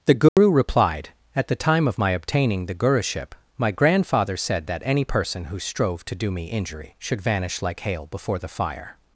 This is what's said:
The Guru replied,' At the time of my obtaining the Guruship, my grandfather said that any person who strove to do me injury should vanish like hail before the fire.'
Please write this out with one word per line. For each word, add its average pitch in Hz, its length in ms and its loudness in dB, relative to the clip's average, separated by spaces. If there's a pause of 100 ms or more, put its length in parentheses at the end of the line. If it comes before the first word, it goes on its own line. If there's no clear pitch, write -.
The 143 100 6
Guru 156 340 6
replied,' 104 600 2 (260)
At 135 120 -2
the 127 80 0
time 160 320 2
of 113 120 -2
my 101 100 2
obtaining 95 560 0
the 90 80 -8
Guruship, 113 640 -2 (240)
my 113 100 2
grandfather 127 640 2
said 87 300 -4
that 87 180 -6
any 139 220 0
person 95 400 -2
who 90 140 -8
strove 92 460 -4
to - 100 -6
do 101 160 -4
me 87 140 -4
injury 85 520 -8
should - 240 -6
vanish 92 400 -2
like 90 200 -4
hail 82 260 -6
before 95 320 -6
the 90 80 -8
fire.' - 500 -6 (180)